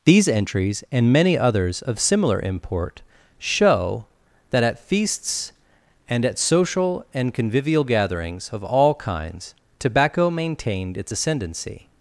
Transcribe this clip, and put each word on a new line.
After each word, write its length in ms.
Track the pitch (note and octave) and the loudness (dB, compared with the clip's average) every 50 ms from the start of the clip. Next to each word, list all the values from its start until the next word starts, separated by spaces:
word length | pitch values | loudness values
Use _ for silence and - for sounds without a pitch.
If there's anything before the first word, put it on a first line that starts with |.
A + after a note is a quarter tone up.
| _ | _
These 220 | D3 F3+ G#3 G3+ | 8 8 8 6
entries, 560 | D#3+ A2+ G#2+ G2+ - - G2 F#2 G2 G#2 - - _ | 4 2 2 0 0 0 0 0 0 -2 -6 -8 _
and 220 | - B2+ A#2 A#2+ B2+ | 0 4 4 6 6
many 240 | D3+ F3 F#3 E3+ | 6 4 4 2
others 440 | - A#2+ B2 G#2+ G2+ F#2 F2+ F2+ - | 2 2 2 2 2 0 0 -2 -4
of 180 | - - A2+ - | -6 -6 -4 -2
similar 400 | - - G3 G#3+ G3 C3 G2 - | 0 2 2 2 2 2 0 0
import, 600 | - F#2+ F#2+ F2 - - F#2+ F2 E2+ - _ - - _ _ _ _ _ _ | -2 -4 -6 -6 -6 -6 -4 -4 -4 -6 _ -18 -20 _ _ _ _ _ _
show 680 | _ - - - - G#3 G3 D3 F#2 F2+ F2+ G2+ A2+ G#2+ _ _ _ _ _ _ _ _ _ | _ -6 -6 0 2 4 4 4 2 0 -4 -6 -6 -10 _ _ _ _ _ _ _ _ _
that 120 | - B2 A#2 | 0 0 0
at 240 | A#2 - - - | 0 -2 -6 -6
feasts 680 | - F#3 G3+ G#3+ G3 - - - - - - - - _ _ _ _ _ _ _ _ _ _ _ - | -2 -2 -2 0 -2 -4 -6 -6 -8 -8 -8 -8 -12 _ _ _ _ _ _ _ _ _ _ _ -4
and 160 | A#2+ A#2+ A#2 | -2 0 0
at 140 | B2 G2 - | -2 -2 -2
social 680 | - - D#3+ F3 F#3 - - F#3 F#3 F3+ F3+ F3+ - _ - | 0 2 2 2 2 0 0 -2 -2 -2 -2 -6 -10 _ -4
and 200 | C3+ B2 B2 - | -4 -4 -2 -2
convivial 500 | - A#2 A2 G#2+ C#3 C3+ D#3 D#3+ D#3 C#3+ | -2 -2 0 0 -2 0 2 0 0 0
gatherings 680 | B2 A#2+ G#2+ G2+ F#2 F2+ E2+ E2 E2+ F2 F#2 - - | 2 2 0 2 0 -2 -4 -6 -6 -8 -10 -12 -12
of 120 | - G#2 G2 | -10 -10 -6
all 320 | F2 B2 C3+ C#3+ D3 D3 | -2 2 4 4 4 2
kinds, 580 | - - A2+ F2 D#2 D#2 D#2+ F2 F2+ - - _ _ _ _ _ _ | 0 -4 -6 -6 -4 -6 -8 -10 -12 -16 -18 _ _ _ _ _ _
tobacco 520 | - B2+ G#2+ C#3 C#3 D3+ - F3 F3 F3 | -4 0 2 2 0 2 2 0 0 0
maintained 680 | E3+ E3 E3 E3 D#3 - - A#2+ G2+ F#2+ F#2 F#2 F2+ | 0 -4 -4 -4 -6 -4 -4 -4 -4 -4 -4 -6 -6
its 160 | F#2 G2 - | -8 -8 -8
ascendancy. 800 | A2 - - D#3 D#3+ C3+ G2 D#2+ E2+ - - - - - - _ _ _ | -6 -4 -4 -2 -2 -2 -4 -6 -8 -10 -12 -12 -12 -14 -20 _ _ _